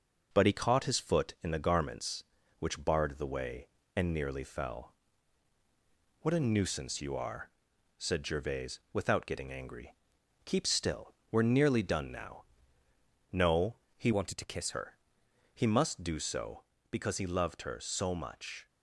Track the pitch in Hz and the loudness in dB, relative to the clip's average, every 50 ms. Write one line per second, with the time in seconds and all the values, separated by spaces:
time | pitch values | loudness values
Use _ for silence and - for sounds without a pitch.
0 | _ _ _ _ _ _ _ 101 98 101 101 - - 117 123 135 - 143 120 - | _ _ _ _ _ _ _ 6 6 6 4 4 2 2 2 2 2 0 -2 -2
1 | - - - 78 - - - _ - 87 80 78 71 87 87 85 80 65 60 - | 0 2 2 2 2 0 -8 _ -4 -2 -2 0 2 4 4 4 4 0 -4 -8
2 | - - - - - _ _ _ _ _ _ _ 82 82 - - 71 - 80 78 | -8 -8 -8 -8 -12 _ _ _ _ _ _ _ -4 -4 -4 -2 0 2 4 4
3 | 76 71 69 69 73 67 67 65 65 60 60 62 - _ _ _ _ _ _ 101 | 2 0 -2 -6 -6 -4 -4 -4 -4 -6 -6 -10 -14 _ _ _ _ _ _ -2
4 | 90 87 80 78 71 69 67 69 65 - - - 69 62 57 58 - - _ _ | 0 0 0 0 -2 -2 -4 -6 -8 -8 -6 -6 -6 -6 -6 -10 -12 -16 _ _
5 | _ _ _ _ _ _ _ _ _ _ _ _ _ _ _ _ _ _ _ _ | _ _ _ _ _ _ _ _ _ _ _ _ _ _ _ _ _ _ _ _
6 | _ _ _ _ - 151 170 170 143 117 107 104 95 85 - - 67 60 - - | _ _ _ _ -2 0 2 2 4 4 4 4 2 2 -2 -6 -6 -6 -6 -6
7 | 73 69 67 64 62 58 55 - - - _ _ _ _ _ _ _ _ _ _ | -4 -4 -4 -2 -4 -4 -6 -8 -12 -16 _ _ _ _ _ _ _ _ _ _
8 | - - 92 80 71 - 80 73 69 71 69 65 64 64 - - _ _ - 104 | -2 0 0 0 0 -2 -4 -2 -2 -2 -4 -4 -4 -8 -10 -14 _ _ -4 -2
9 | - - 110 92 - - - - - - 131 131 131 131 123 120 117 - - _ | 2 2 2 2 2 -4 -6 -6 -6 -8 -10 -10 -10 -12 -12 -14 -14 -16 -20 _
10 | _ _ _ _ _ _ _ _ _ - - 190 - - - - - 92 76 - | _ _ _ _ _ _ _ _ _ -2 -2 0 2 2 0 2 0 0 -2 -2
11 | - - _ _ _ _ - 113 113 117 123 135 147 147 127 117 101 - 90 78 | -8 -18 _ _ _ _ 2 4 4 6 6 6 6 6 4 2 2 2 0 0
12 | 69 64 64 - - - - - - _ _ _ _ _ _ _ _ _ _ _ | 0 -4 -10 -10 -12 -12 -14 -16 -20 _ _ _ _ _ _ _ _ _ _ _
13 | _ _ _ _ _ _ - 90 90 85 82 82 90 113 - _ _ _ _ _ | _ _ _ _ _ _ 2 4 6 6 6 4 2 0 -2 _ _ _ _ _
14 | - 120 110 101 92 - - - - - - 87 - - - 60 52 - - _ | 2 2 2 2 0 -2 -8 -10 -10 -8 -8 -6 -6 -4 -6 -6 -8 -8 -14 _
15 | _ _ _ _ _ _ _ _ _ _ _ - 127 110 107 123 160 - - - | _ _ _ _ _ _ _ _ _ _ _ 0 2 4 4 4 2 2 -2 -6
16 | 90 87 80 71 - - - 67 57 55 55 - _ _ _ _ _ _ - 117 | -4 -4 -2 -2 -4 -4 -4 -6 -6 -6 -10 -14 _ _ _ _ _ _ -6 -4
17 | - 107 92 - 101 87 87 92 87 82 - - - 71 60 - - - - - | -2 -2 -2 -2 -4 -2 0 0 0 0 -2 -6 -8 -8 -8 -8 -8 -8 -4 -2
18 | 98 92 90 85 71 57 - _ - - - - - _ _ _ | -2 -2 -2 -2 -4 -8 -10 _ -12 -12 -12 -14 -16 _ _ _